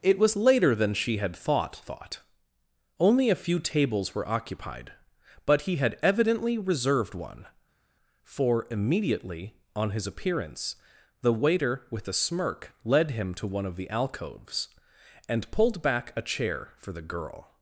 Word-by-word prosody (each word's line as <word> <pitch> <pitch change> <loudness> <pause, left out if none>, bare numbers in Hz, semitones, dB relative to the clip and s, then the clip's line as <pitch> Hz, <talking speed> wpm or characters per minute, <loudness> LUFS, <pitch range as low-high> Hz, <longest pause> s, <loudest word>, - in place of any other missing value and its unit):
It 195 +1 +5
was 215 +1 +5
later 250 - +6
than 110 -2 +1
she 110 +2 0
had 100 -4 -3
thought - - -1
thought. - - -11 0.8
Only 230 +8 +6
a 190 - +1
few 175 -1 +1
tables 140 - 0
were - - -3
occupied, - - -6 0.5
but 150 0 +5
he 185 +1 -1
had 125 -8 0
evidently 230 +3 +3
reserved 140 - +1
one, - - -11 0.8
for 120 -4 0
immediately 105 - -2 0.2
on 105 -1 -1
his 105 -2 -3
appearance 140 - -4 0.5
the 120 - +5
waiter 135 -1 +1
with 110 -3 -8
a 95 - -4
smirk 175 - -1
led 145 +7 +4
him 105 -8 -4
to 105 +3 -6
one 100 0 -4
of 90 -2 -7
the 95 0 -8
alcoves 125 +5 -4 0.6
and 115 -3 -2
pulled 220 -5 +2
back 130 -5 0
a - - -4
chair - - -3
for 95 - -11
the 85 -2 -11
girl. 80 0 -9
125 Hz, 155 wpm, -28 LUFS, -, 0.8 s, later